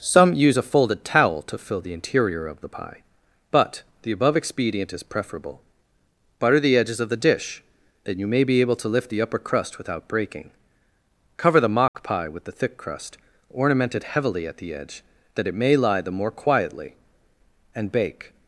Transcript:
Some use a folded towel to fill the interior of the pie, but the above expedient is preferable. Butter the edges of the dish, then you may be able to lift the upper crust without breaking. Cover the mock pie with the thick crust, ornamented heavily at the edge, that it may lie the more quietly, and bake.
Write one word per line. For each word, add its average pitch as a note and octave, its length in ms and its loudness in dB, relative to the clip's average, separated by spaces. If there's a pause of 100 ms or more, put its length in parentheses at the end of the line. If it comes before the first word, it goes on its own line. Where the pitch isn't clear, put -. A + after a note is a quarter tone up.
Some F3+ 300 6
use C#3+ 240 4
a B2 60 0
folded A#2 420 2
towel F#2+ 380 2
to - 160 -10
fill G2+ 200 -6
the F2 140 -10
interior E2+ 540 -2
of D2+ 140 -14
the - 60 -12
pie, - 360 -14 (480)
but - 320 2 (200)
the A2+ 100 -4
above C3+ 240 2
expedient G#2+ 560 -2
is F2 100 -10
preferable. D2 580 -8 (760)
Butter C3 220 4
the C3+ 160 4
edges A#2 240 2
of A2+ 80 -2
the A2+ 80 -2
dish, - 480 0 (400)
then F#2+ 120 -4
you G2+ 120 -4
may B2+ 160 2
be B2+ 160 4
able A#2+ 160 2
to - 100 -8
lift A#2 240 -2
the G#2+ 100 -2
upper A2+ 180 -2
crust - 380 -4
without E2 300 -10
breaking. G#2+ 440 -6 (840)
Cover E3 220 4
the A#2 100 4
mock A#2+ 360 0
pie E2+ 240 -4
with E2 160 -14
the F#2 80 -12
thick - 240 -6
crust, - 400 -12 (340)
ornamented B2+ 540 0
heavily F#2+ 420 -4
at D2+ 120 -10
the E2+ 140 -10
edge, C#2+ 300 -14 (320)
that G2+ 140 -4
it F2 60 -6
may B2+ 200 4
lie G#2+ 260 2
the F2+ 120 -8
more G2+ 180 -4
quietly, D#2+ 640 -2 (800)
and G#2+ 160 -6
bake. G#2 420 -4 (160)